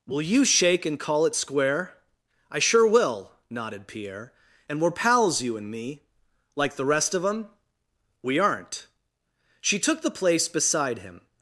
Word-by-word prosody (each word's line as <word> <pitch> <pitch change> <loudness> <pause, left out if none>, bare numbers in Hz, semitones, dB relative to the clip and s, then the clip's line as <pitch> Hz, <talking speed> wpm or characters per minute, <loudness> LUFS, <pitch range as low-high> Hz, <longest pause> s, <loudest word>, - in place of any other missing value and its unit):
"Will 145 - -4
you 235 - +2
shake 180 -5 +4
and 150 -3 -4
call 155 +1 0
it - - -1
square?" 145 +6 -2 0.5
"I - - -4
sure 230 -1 +5
will," 215 - +1 0.2
nodded 110 -4 -10
Pierre. 105 +3 -13 0.4
"And 150 +2 -6
we're 170 0 +2
pals 230 - +2
you 120 -3 -5
and 105 0 -12
me, 130 +6 -11 0.5
like 145 -1 -2
the 135 - -5
rest 155 +2 +1
of 185 0 -2
'em?" 210 +1 -4 0.7
"We - - -1
aren't." - - -2 0.7
She 205 -1 +1
took 315 +1 0
the 310 - -2
place 165 -3 +1
beside 150 -6 0
him. 90 -3 -19
150 Hz, 165 wpm, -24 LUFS, 120-185 Hz, 0.7 s, sure